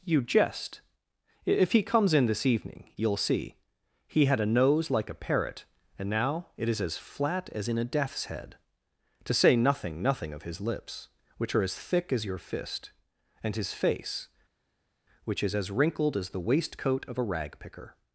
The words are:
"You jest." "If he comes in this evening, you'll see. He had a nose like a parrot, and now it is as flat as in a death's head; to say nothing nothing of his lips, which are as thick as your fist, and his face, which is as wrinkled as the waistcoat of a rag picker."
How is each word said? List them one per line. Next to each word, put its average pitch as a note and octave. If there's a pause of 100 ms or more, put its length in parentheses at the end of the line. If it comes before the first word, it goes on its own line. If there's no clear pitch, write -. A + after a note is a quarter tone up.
"You D#3
jest." - (640)
"If F3+
he A3
comes G3+
in C3+
this A2
evening, -
you'll G#2
see. F2 (480)
He D3+
had C3
a G#2+
nose C3+
like A#2
a -
parrot, G2+ (340)
and G2
now C3 (100)
it A#2
is G#2+
as F2
flat E3+
as G#2
in A#2
a A#2+
death's C#3
head; - (680)
to -
say D3+
nothing A#2
nothing F#2+
of D2+
his E2+
lips, - (280)
which -
are A2+
as F#2+
thick -
as A2+
your F#2
fist, - (540)
and G#2+
his G#2
face, - (960)
which G#2+
is G2
as G2
wrinkled D3+
as F#2
the F2+
waistcoat C3
of A#2+
a B2+
rag E2
picker." - (180)